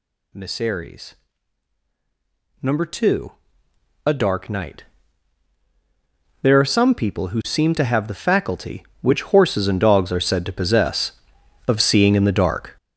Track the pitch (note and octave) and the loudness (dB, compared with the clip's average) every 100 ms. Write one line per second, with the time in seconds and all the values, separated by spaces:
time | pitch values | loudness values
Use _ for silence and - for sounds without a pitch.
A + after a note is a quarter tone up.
0 | _ _ _ G#2+ F#2 - A#2 F#2 D2 - | _ _ _ -14 -12 -6 -4 -4 -8 -16
1 | - _ _ _ _ _ _ _ _ _ | -20 _ _ _ _ _ _ _ _ _
2 | _ _ _ _ _ _ C3 D3 E3 - | _ _ _ _ _ _ -4 -2 -4 -2
3 | G#3+ G#2 A#1+ _ _ _ _ _ _ _ | 0 0 -6 _ _ _ _ _ _ _
4 | D3 C#3 G#2+ F#2 - G2+ D#2 - - _ | -4 -2 -2 -2 -6 -8 -8 -14 -20 _
5 | _ _ _ _ _ _ _ _ _ _ | _ _ _ _ _ _ _ _ _ _
6 | _ _ _ _ C3+ C#3 C#3 - B3 A#3+ | _ _ _ _ 4 4 4 2 2 2
7 | G#2+ F#2 F2+ A2+ - - D#3 D#3+ B2+ A#2+ | -2 -4 -4 -4 -4 0 0 0 0 0
8 | G#2+ G2+ - F#3+ F#3 F2+ - - _ _ | -2 -6 0 0 -2 -8 -8 -12 _ _
9 | B2 - - G3 F#3 - G2 F#2 A2 G2+ | 0 0 4 4 4 0 -2 2 4 4
10 | F#2 F2+ - F#2 F2 F#2 F2+ A2 D#2 - | 2 -4 -2 -4 -4 -6 0 2 0 -4
11 | - _ _ _ _ _ - G#2+ - G#2+ | -8 _ _ _ _ _ -4 -2 2 4
12 | G2+ G2+ G2+ G2 F2+ - - - _ | 4 4 2 2 0 -2 -12 -20 _